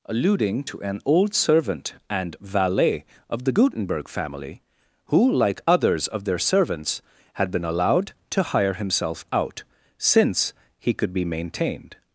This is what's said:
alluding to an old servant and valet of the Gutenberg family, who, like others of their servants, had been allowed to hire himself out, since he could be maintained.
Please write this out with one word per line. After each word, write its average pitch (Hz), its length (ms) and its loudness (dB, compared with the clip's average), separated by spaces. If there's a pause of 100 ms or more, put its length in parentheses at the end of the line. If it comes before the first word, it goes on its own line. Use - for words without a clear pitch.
alluding 120 580 0
to - 180 -10
an 98 240 -4
old 190 300 2
servant 120 600 0 (140)
and 92 320 -4
valet 98 640 0 (240)
of 123 160 -4
the 127 80 2
Gutenberg 110 580 0
family, 71 540 -8 (440)
who, 220 260 4
like 113 340 2
others 117 420 2
of 101 160 -6
their 95 140 -2
servants, 98 640 0 (320)
had 92 180 -2
been 90 120 -2
allowed 90 480 0 (180)
to 196 120 0
hire 98 320 0
himself 95 580 -4
out, - 320 -2 (340)
since - 560 2 (240)
he 117 160 0
could 92 200 -2
be 92 100 0
maintained. 85 720 -4 (200)